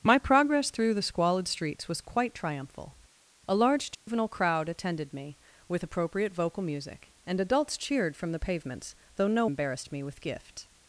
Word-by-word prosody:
"My 230 +3 +9
progress 285 +1 +5
through 225 -1 +2
the 205 - 0
squalid 180 0 +2
streets 155 -4 -3
was 170 - -3
quite 240 -1 -1
triumphal. 140 -5 -8 0.5
A 190 - +3
large 255 +6 +4
juvenile 225 0 -2
crowd 170 -6 +1
attended 170 -4 -5
me, 140 0 -11 0.3
with 175 0 -2
appropriate 180 +4 -2
vocal 175 +2 -2
music, 145 -4 -7
and 185 +1 -2
adults 265 +10 +2
cheered 195 - 0
from 175 +2 -5
the 165 - -4
pavements, 155 -10 -6 0.2
though 195 - +2
no 230 +2 +3
embarrassed 140 - -2
me 140 -1 -6
with 140 -1 -10
gifts. - - -9
180 Hz, 170 wpm, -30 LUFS, 155-225 Hz, 0.5 s, My